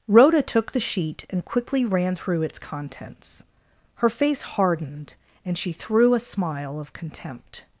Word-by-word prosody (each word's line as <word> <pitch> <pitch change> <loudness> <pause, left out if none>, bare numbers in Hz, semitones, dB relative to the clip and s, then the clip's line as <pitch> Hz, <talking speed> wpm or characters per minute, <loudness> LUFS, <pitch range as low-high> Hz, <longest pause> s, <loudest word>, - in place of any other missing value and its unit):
Rhoda 265 +9 +9
took 225 -4 0
the 255 - 0
sheet 175 -8 -3
and 180 -2 -3
quickly 250 +1 0
ran 185 -3 +1
through 175 -1 -2
its 160 - -4
contents. 145 -2 -10 0.5
Her 235 - +3
face 285 +5 +1
hardened, 155 -6 -2 0.3
and 180 -1 -2
she 180 +1 -2
threw 225 +8 +4
a 240 - +3
smile 155 - -4
of 150 -1 -11
contempt. 150 -6 -11
185 Hz, 155 wpm, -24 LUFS, 155-235 Hz, 0.5 s, Rhoda